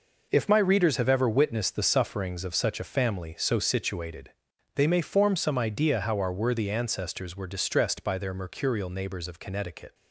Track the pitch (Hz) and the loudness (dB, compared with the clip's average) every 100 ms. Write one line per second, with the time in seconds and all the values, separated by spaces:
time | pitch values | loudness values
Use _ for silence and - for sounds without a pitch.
0 | _ _ _ 143 - 214 190 196 170 131 | _ _ _ 2 4 4 6 4 4 2
1 | 120 131 127 113 147 113 - - - 135 | 2 4 4 4 2 2 -2 -2 2 2
2 | 120 104 92 90 90 - 110 - - - | 0 -2 -4 -4 -4 -2 -2 -2 -4 0
3 | 123 98 82 - - 117 - 120 - 90 | 0 -2 -6 -6 0 0 0 -2 -2 -4
4 | 82 76 69 _ _ _ _ - 151 175 | -6 -8 -14 _ _ _ _ 0 2 2
5 | - 196 202 190 - 135 113 104 156 113 | 2 2 4 2 0 0 -2 0 2 2
6 | 95 104 95 92 117 113 101 110 120 - | 0 0 0 0 0 0 0 -2 -2 -4
7 | 90 - 92 92 92 95 - 147 110 - | -6 -6 -8 -8 -8 -4 0 2 2 -2
8 | - 95 95 92 92 - 135 113 92 92 | -2 -2 -4 -4 -8 -4 -2 0 -2 -4
9 | 95 92 85 82 - 98 95 - - _ | -4 -6 -8 -10 -6 -4 -6 -10 -18 _
10 | _ | _